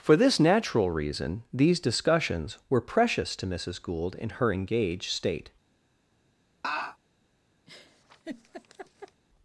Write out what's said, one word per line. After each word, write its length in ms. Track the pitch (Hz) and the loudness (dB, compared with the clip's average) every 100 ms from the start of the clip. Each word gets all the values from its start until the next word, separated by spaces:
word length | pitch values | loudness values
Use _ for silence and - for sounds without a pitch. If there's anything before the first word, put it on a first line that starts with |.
For 140 | - | 6
this 240 | 156 262 - | 6 6 6
natural 500 | 160 214 - 120 92 | 4 4 2 0 0
reason 540 | 80 73 71 69 101 - | 0 -2 -4 -4 -6 -8
these 260 | 123 156 175 | 2 2 4
discussions 760 | 127 - - 160 - 85 76 - _ | 0 0 2 0 0 -4 -6 -12 _
were 100 | 123 | -2
precious 540 | - - 233 - - | 2 2 2 0 -4
to 100 | - | -6
Missus 320 | 95 87 - 90 | -6 -6 -6 -8
Gould 380 | - 82 87 | -6 -4 -4
in 160 | - 110 | -6 -10
her 200 | - 117 | -2 0
engaged 640 | 92 95 117 98 90 - | 0 -2 -2 -2 -4 -6
state. 400 | - 101 82 - _ _ _ _ _ _ _ _ _ _ _ - - - - _ _ _ _ _ _ _ - - _ _ - - - _ - _ - - _ 403 _ _ _ | -4 -4 -4 -10 _ _ _ _ _ _ _ _ _ _ _ -8 -6 -8 -14 _ _ _ _ _ _ _ -20 -20 _ _ -18 -14 -14 _ -20 _ -20 -20 _ -20 _ _ _